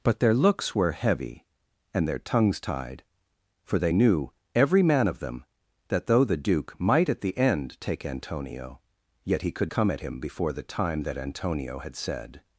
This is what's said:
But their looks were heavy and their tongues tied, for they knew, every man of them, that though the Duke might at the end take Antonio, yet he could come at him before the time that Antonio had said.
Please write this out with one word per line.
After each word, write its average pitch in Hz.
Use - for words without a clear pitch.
But 113
their 113
looks 175
were 87
heavy 65
and 82
their 71
tongues 110
tied, 65
for -
they 82
knew, 90
every 151
man 143
of 80
them, 64
that 92
though 120
the 101
Duke 76
might 135
at 120
the 95
end 95
take -
Antonio, 65
yet 92
he 90
could 85
come 107
at 80
him 64
before 76
the 69
time 80
that 69
Antonio 69
had 69
said. 62